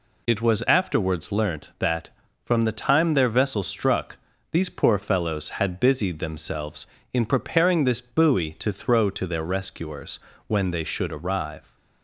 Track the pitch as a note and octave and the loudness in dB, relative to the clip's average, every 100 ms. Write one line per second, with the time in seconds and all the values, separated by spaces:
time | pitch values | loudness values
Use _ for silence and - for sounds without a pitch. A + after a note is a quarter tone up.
0 | _ _ - G#2+ A2+ G#2+ - D3+ - A#2 | _ _ -2 2 2 2 2 0 2 0
1 | F#2 F2+ - G#2 G#2 D#2 - _ F2 E2 | 2 0 0 0 0 -2 -10 _ -2 -2
2 | - _ _ _ _ A#2 A2+ G#2+ - C#3+ | -6 _ _ _ _ 2 2 0 0 2
3 | E3+ C#3+ B2+ A2+ C3+ G#2+ F#2 - C3 G2+ | 2 2 2 2 0 -2 -4 -2 0 0
4 | - - _ _ _ E3 F#3 - B2+ G#2 | -4 -18 _ _ _ -2 -2 2 2 2
5 | - F#2+ E2+ D#2 - - G2+ F2+ B2 C3 | 2 0 0 -2 -6 -2 -2 2 2 2
6 | F#2+ D#2 D#2+ D#2 - D#2 D2+ - - - | -2 -2 -6 -6 -6 -6 -6 -10 -14 -20
7 | _ B2 A2 C3 - E3 F3 F3 C3 A#2 | _ -2 0 -2 0 0 2 2 2 0
8 | - - D#3+ G#2 D#2+ - G#2+ - - A#2 | -2 2 4 2 -2 -4 -4 -4 2 2
9 | G#2 - F2+ E2 E2 F#2+ F#2 - D#2 D2 | 2 -2 -4 -2 -2 -2 -4 -8 -8 -8
10 | C2+ - - - _ G#2+ F#2+ E2+ D#2+ - | -8 -10 -12 -20 _ 0 0 -2 -4 -2
11 | F2+ D#2 F2 F#2+ D#2 D2 _ _ _ _ | -2 -2 -2 -2 -4 -10 _ _ _ _